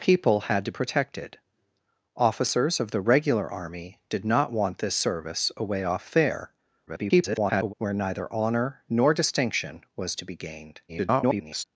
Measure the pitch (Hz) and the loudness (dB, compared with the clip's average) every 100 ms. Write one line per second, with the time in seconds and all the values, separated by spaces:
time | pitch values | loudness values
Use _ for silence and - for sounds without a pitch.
0 | - 180 - 107 - 101 98 - 127 143 | 4 4 6 2 2 -2 -2 -4 -2 0
1 | 135 - - - _ _ _ _ _ _ | -2 -8 -12 -16 _ _ _ _ _ _
2 | _ - 117 110 127 127 147 - 110 107 | _ 2 2 2 0 2 0 -2 -2 0
3 | 101 139 151 113 82 95 85 87 87 - | 4 4 4 0 -2 -6 -8 -10 -12 -16
4 | _ 101 107 120 151 113 98 95 101 - | _ -4 2 2 2 0 -2 0 -4 -2
5 | 120 85 80 80 - - 104 98 92 90 | -2 -2 -6 -4 -6 -4 -2 -2 0 -2
6 | - 165 147 - - _ _ _ - 80 | 0 2 2 0 -10 _ _ _ -12 -6
7 | 101 180 175 107 101 101 101 - 104 101 | 4 4 4 0 2 2 -2 -2 -2 0
8 | 95 95 90 113 110 117 127 - _ 117 | -2 -4 -4 -2 0 0 -2 -6 _ 4
9 | 135 156 160 - 120 - 78 73 _ - | 4 4 0 0 0 -2 -6 -12 _ -8
10 | 90 - - 85 82 78 78 - _ 82 | -6 -6 -10 -10 -10 -12 -16 -20 _ -4
11 | 95 131 127 104 78 - - | 0 2 2 0 -4 -10 -10